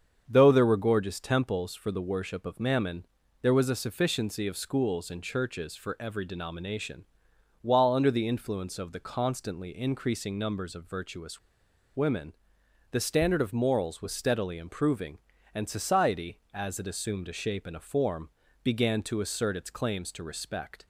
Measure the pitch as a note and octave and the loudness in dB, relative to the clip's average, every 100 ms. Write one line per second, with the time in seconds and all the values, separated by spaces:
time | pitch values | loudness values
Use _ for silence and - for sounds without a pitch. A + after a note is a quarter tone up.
0 | _ _ - A#2+ C#3 C3 A#2+ G#2+ A2+ A2+ | _ _ 4 10 10 10 6 6 4 4
1 | G2 - - C3 B2+ F#2+ F2+ - G#2+ F#2+ | 2 -8 0 0 2 -2 -4 -6 -4 -4
2 | F2+ F#2+ F#2 F#2 F2 - A#2+ C3+ F#2+ F2 | -2 -4 -4 -8 -8 -4 0 0 -2 -6
3 | - _ _ _ B2 C3 C3 A#2+ A#2 - | -12 _ _ _ 4 4 4 0 -4 -2
4 | F3 - G#2+ - G2+ F#2 - C#3 A#2+ F2 | 0 0 -2 -2 -4 -4 -2 0 0 -2
5 | - F2 - B2+ B2+ - D#2 - G2+ - | -6 -10 -4 -4 -4 -6 -10 -8 -8 -8
6 | A#2 G#2+ F2+ F2 E2+ E2+ F2+ G#2 - - | -6 -6 -6 -6 -8 -8 -6 -6 -8 -12
7 | - _ _ _ _ _ A2+ B2 B2+ C3 | -18 _ _ _ _ _ 2 6 6 4
8 | C#3 A#2 A2 A#2+ - G2 F2+ - F2+ F2+ | 4 2 0 -2 -4 -6 -6 -8 -8 -10
9 | - - B2+ B2+ - E2+ F2+ E2 B2+ B2+ | -8 -2 -2 -2 -8 -8 -10 -6 -4 -2
10 | B2+ A2+ G#2 G2 G#2+ G2+ F2+ F2+ E2 F#2+ | -2 -2 -2 -2 -2 -4 -6 -10 -8 -8
11 | F#2 F2+ D#2+ - _ _ _ _ _ - | -8 -12 -14 -16 _ _ _ _ _ -2
12 | D3+ G#2+ D2+ - _ _ _ _ _ A#2+ | 0 0 -6 -16 _ _ _ _ _ -4
13 | - D#3 E3+ F3 A2+ A#2 B2+ B2 E2+ - | 0 2 4 2 0 2 2 2 0 -6
14 | G2 - C3 A#2+ F#2 E2+ E2 - D3 C3 | -10 -2 0 0 0 -6 -10 0 0 0
15 | E2 - _ _ _ G#2+ G#2+ G#2+ - F#3+ | -4 -12 _ _ _ -8 -6 -6 2 4
16 | D#3+ F2 E2+ - _ G2+ G2 F#2 F#2+ - | 4 0 -6 -12 _ -8 -6 -6 -8 -6
17 | A2 G2 F2 - A2+ G2+ F2+ E2 - C#3+ | -4 -4 -6 -6 -4 -4 -8 -12 -4 0
18 | B2+ D#2+ D#2+ _ _ _ C3 A#2 A#2 G#2+ | 0 -2 -10 _ _ _ -2 2 2 2
19 | - A2 G2 - A2 F2+ - - B2 G2 | -2 -4 -4 -2 -2 -2 -8 -6 -4 -4
20 | E2+ - E2 - - G2 D2 - | -8 -10 -10 -10 -8 -8 -10 -16